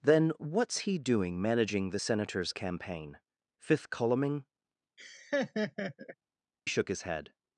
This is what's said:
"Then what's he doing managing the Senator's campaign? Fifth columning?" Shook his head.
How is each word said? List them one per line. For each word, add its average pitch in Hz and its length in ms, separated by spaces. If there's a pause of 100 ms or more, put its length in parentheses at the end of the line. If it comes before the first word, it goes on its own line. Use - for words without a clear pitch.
"Then 156 380
what's 185 400
he 190 180
doing 104 420
managing 104 520
the 101 80
Senator's 104 560
campaign? 85 680 (380)
Fifth - 320
columning?" 135 560 (2250)
Shook - 240
his 92 140
head. 78 320 (240)